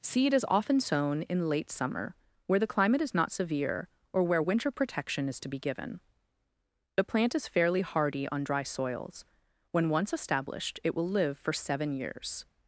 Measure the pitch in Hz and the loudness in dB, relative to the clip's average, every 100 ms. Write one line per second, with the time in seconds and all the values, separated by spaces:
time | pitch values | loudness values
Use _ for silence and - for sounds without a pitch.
0 | - 247 269 269 - 196 - - - 147 | -2 2 4 4 4 0 4 2 2 2
1 | 147 147 175 180 165 151 - - 131 - | 2 0 0 0 2 0 -2 -4 -2 -2
2 | 113 - _ _ - 196 220 - 202 269 | -8 -10 _ _ 0 2 2 2 4 4
3 | 311 175 165 - 170 147 143 92 175 _ | 2 0 0 -2 -2 0 0 -2 -6 _
4 | _ 190 175 170 160 226 285 - 262 - | _ 0 2 2 2 2 0 -2 -2 -2
5 | - - 139 - 143 135 147 - 71 180 | -4 -2 -2 -4 -8 -4 -4 -4 -8 -10
6 | _ _ _ _ _ _ _ _ _ - | _ _ _ _ _ _ _ _ _ 0
7 | 190 220 240 302 - 180 170 185 185 160 | 2 2 2 0 0 2 4 2 0 0
8 | 147 139 139 143 143 139 135 - 131 120 | 0 0 -4 -2 0 -2 -2 -4 -4 -4
9 | - - - _ _ _ _ 170 165 156 | -8 -14 -20 _ _ _ _ 0 2 2
10 | 202 320 - 135 139 - - - 165 165 | 0 -4 -2 -2 -2 -6 -8 -4 -2 -2
11 | 170 202 151 143 - 151 - 139 147 139 | 0 2 0 0 -4 -4 -4 -2 -2 -2
12 | 117 - - - - _ | -6 -8 -10 -12 -16 _